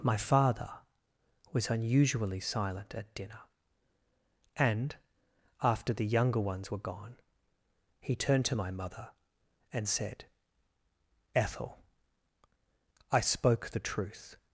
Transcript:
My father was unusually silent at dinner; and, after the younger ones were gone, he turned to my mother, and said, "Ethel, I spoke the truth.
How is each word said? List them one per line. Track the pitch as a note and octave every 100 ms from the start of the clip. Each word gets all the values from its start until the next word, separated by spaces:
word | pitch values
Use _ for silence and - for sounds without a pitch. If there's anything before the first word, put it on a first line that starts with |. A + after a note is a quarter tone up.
My | C3 G#2
father | - C#3 C3+ A2+ - - _ _ _ _ _ _ _
was | B2+ -
unusually | A2+ A2+ C3 C#3 B2 G2+ F#2
silent | - A#2 G2 F#2 G2+
at | A2 G2+
dinner; | - G2 A2 - _ _ _ _ _ _ _ _ _ _
and, | - C3 G#2+ C#3 - _ _ _ _ _ _
after | B2+ A2 -
the | A2
younger | G#2+ A#2 B2+ A#2
ones | G2+ F#2+ G2
were | G2+
gone, | - F#2+ G#2 A#2+ _ _ _ _ _ _ _ _
he | -
turned | B2+ - C3+
to | B2
my | A#2 F#2
mother, | F#2 F#2 - A2+ _ _ _ _ _ _
and | B2 G#2
said, | - G2+ - - _ _ _ _ _ _ _ _ _ _
"Ethel, | C3 G#2 - - - _ _ _ _ _ _ _ _ _ _ _ _ _
I | B2+
spoke | - - B2+ A#2 -
the | G#2+
truth. | - - F#2+ - - - _